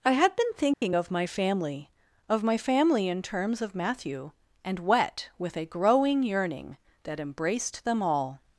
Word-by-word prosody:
I 260 0 +5
had 375 +8 +5
been 475 0 +1
thinking 280 - +1
of 175 +1 0
my 175 0 0
family 175 -7 -2 0.4
of 220 0 +2
my 225 0 +2
family 260 - +3
in 180 +1 -3
terms 205 +4 -3
of 210 -4 -6
Matthew 155 - -5 0.3
and 185 0 -4
wet 215 +7 +2
with 175 -2 -6
a 160 - -4
growing 260 +11 +4
yearning 195 - -3 0.3
that 155 0 -7
embraced 160 - -3
them 230 -3 0
all. 140 -6 -1
195 Hz, 170 wpm, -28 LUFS, 170-240 Hz, 0.4 s, I